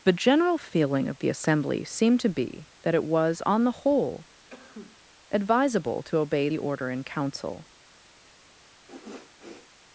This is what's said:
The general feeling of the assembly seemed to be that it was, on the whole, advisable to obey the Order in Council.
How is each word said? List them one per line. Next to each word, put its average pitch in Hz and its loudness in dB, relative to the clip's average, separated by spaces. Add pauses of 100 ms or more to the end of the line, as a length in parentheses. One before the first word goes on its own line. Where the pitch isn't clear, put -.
The 190 6
general 311 4
feeling 139 0
of 143 -6
the 139 0
assembly 139 0
seemed 233 2
to 233 2
be 151 -6 (100)
that 165 0
it 160 2
was, 160 0
on 214 2
the 247 2
whole, 240 -2 (1000)
advisable 214 0
to - -2
obey 151 0
the 151 0
Order 135 -4
in 127 -6
Council. - -6 (2250)